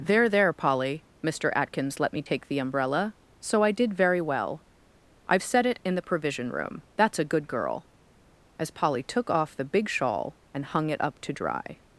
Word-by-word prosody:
There, 230 +4 +6
there, 200 -4 +6
Polly, 135 0 0 0.2
Mister 160 -1 0
Atkins 140 +1 -1
let 145 - +1
me 150 - -5
take 145 -2 -4
the 140 - -2
umbrella, 140 +10 0 0.2
so 215 -1 +3
I 210 - +4
did 240 0 +1
very 180 -1 +4
well; 145 -5 -2 0.6
I've 185 0 +4
set 245 +5 +3
it 245 -2 +1
in 185 -1 0
the 180 -2 -4
Provision 145 -8 -1
Room; - - -6
that's 215 +1 +4
a 160 - +1
good 155 -1 0
girl," - - -3 0.7
as - - -3
Polly - - 0
took 245 -1 -2
off 155 -3 +1
the 135 - -3
big 200 +10 +1
shawl 130 -2 -1 0.2
and 140 0 -6
hung 155 +2 -1
it 145 - -2
up - - -2
to - - -5
dry. - - -5
160 Hz, 195 wpm, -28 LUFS, 140-200 Hz, 0.7 s, There